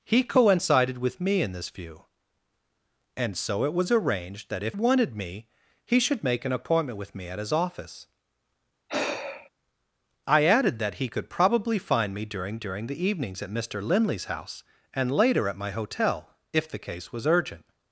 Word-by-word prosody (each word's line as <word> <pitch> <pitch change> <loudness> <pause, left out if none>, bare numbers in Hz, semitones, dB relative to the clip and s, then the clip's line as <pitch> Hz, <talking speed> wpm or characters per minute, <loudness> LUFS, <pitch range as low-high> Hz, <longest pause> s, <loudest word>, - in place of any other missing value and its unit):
He 240 +3 +4
coincided 180 - +5
with 125 +8 -3
me 195 +1 +2
in 100 - -1
this 90 -2 -6
view, 85 -4 -13 1.1
and 115 -8 -2
so 100 +6 0
it 150 - -1
was 180 +3 0
arranged 100 - 0
that 95 - -4
if 110 - -4
wanted 240 - +2
me 100 +3 -8 0.4
he 245 +1 +5
should 250 0 +1
make 120 -2 0
an 130 - -1
appointment 135 -4 0
with 100 - -10
me 90 -2 -9
at 90 +3 -7
his 105 - -5
office. 175 +3 -3 2.2
I 150 +1 +6
added 200 - +4
that 105 -4 -1
he 130 +8 -3
could - - -6
probably 220 +4 +3
find 115 - 0
me 105 +2 -5
during 105 0 -6
during 105 0 -6
the 150 +7 -4
evenings 140 - -2
at - - -6
Mister 110 -1 -4
Lindley's 185 - +1
house, - - -8 0.3
and 130 -1 0
later 215 - +4
at 100 - -6
my 100 0 -5
hotel, 110 +1 -2 0.2
if 160 0 +1
the - - -7
case 85 0 -9
was 120 +2 -7
urgent. 160 - +1
125 Hz, 175 wpm, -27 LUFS, -, 2.2 s, I